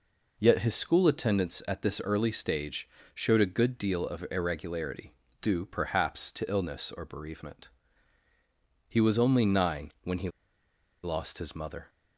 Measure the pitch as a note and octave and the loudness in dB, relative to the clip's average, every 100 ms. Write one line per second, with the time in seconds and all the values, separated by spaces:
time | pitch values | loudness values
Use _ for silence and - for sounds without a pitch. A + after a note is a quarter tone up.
0 | _ _ _ _ A2 G#2+ A#2 - - F3 | _ _ _ _ 4 6 2 0 2 4
1 | F3+ C#3 A#2 G2+ F2+ - - G2 G#2 - | 4 2 0 2 0 -4 -6 -2 -2 -2
2 | - G#2 A2+ G#2+ - D#2 D2 - - - | -2 0 0 -2 -2 -2 -4 -8 -12 -20
3 | - - - A2 G2 F#2 B2 B2+ G2+ F2 | -20 -6 2 4 4 2 0 0 -2 -2
4 | F2 E2+ F2+ F2+ F2 E2+ F2+ E2+ D2+ - | -2 -6 -6 -2 -2 -2 -4 -4 -6 -8
5 | - _ _ _ A2 F2+ - - D#2 F#2 | -14 _ _ _ 0 0 -2 -6 -2 0
6 | E2 - - - - G2+ E2+ C#2+ - - | 0 -2 -6 -4 -2 -2 -2 -4 -6 -6
7 | D#2+ D2 D2+ D#2+ D2 - - _ _ _ | -12 -10 -10 -10 -12 -16 -20 _ _ _
8 | _ _ _ _ _ _ _ _ _ A#2 | _ _ _ _ _ _ _ _ _ 2
9 | A2 G#2+ B2 B2+ G#2+ G2 F2 D#2+ D2+ _ | 4 4 4 4 4 4 2 -2 -10 _
10 | F2+ F#2 F#2 - _ _ _ _ _ _ | -6 -4 -6 -10 _ _ _ _ _ _
11 | F2 D#2+ E2 - D#2+ D#2+ D#2 D2 - _ | -4 -4 -4 -8 -8 -8 -8 -10 -14 _
12 | _ | _